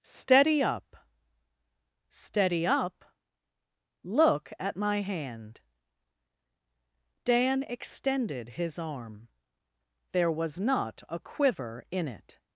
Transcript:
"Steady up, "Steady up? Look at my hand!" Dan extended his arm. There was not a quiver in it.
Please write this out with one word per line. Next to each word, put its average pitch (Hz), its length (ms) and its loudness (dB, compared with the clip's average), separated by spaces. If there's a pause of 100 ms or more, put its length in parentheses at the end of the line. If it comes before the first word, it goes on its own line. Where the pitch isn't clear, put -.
"Steady 285 600 4
up, 131 320 -2 (1120)
"Steady 175 560 0
up? 208 400 0 (960)
Look 202 560 2
at 190 180 -4
my 208 260 0
hand!" 131 600 -6 (1600)
Dan 254 380 2
extended 220 960 -4
his 170 220 -4
arm. 117 500 -8 (840)
There 175 200 2
was 160 280 -2
not 190 480 -2
a 170 120 -6
quiver 131 720 -2
in 175 160 0
it. - 320 -12 (160)